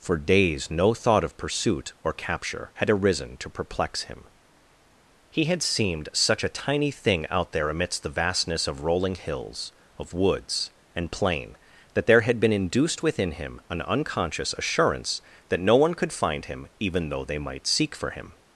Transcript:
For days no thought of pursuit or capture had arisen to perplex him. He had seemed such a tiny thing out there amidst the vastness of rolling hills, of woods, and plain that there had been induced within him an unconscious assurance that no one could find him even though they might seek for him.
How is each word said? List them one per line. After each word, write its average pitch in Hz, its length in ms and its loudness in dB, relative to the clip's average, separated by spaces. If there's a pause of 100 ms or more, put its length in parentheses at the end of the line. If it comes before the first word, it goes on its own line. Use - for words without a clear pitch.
For 90 160 0
days 82 540 4
no 92 240 4
thought 110 280 4
of 73 140 -6
pursuit - 560 -2 (100)
or 80 80 0
capture - 640 -6
had - 160 0
arisen 90 480 2
to - 140 -12
perplex - 520 -4
him. - 240 -14 (1000)
He 156 160 0
had 165 160 -2
seemed 82 500 -2
such - 320 0
a 95 60 -2
tiny 147 400 -2
thing 92 400 0
out 87 220 0
there 76 180 0
amidst 82 320 -2
the 82 80 -6
vastness 82 580 -2
of 71 160 -6
rolling 92 300 2
hills, 65 580 -8 (280)
of - 160 -10
woods, 87 560 0 (240)
and 87 160 -4
plain 71 440 -2 (380)
that - 140 0
there 113 140 10
had 110 180 0
been 110 140 4
induced 104 500 0
within 104 300 0
him 67 360 -10
an 85 140 -4
unconscious 95 760 -2
assurance - 640 0 (280)
that 92 100 2
no 98 160 6
one 156 180 6
could 165 200 -2
find 78 320 -2
him 67 220 -10 (120)
even 87 300 -2
though 69 160 -4
they 76 120 -6
might 69 300 -8
seek - 260 0
for - 160 -6
him. - 240 -12 (220)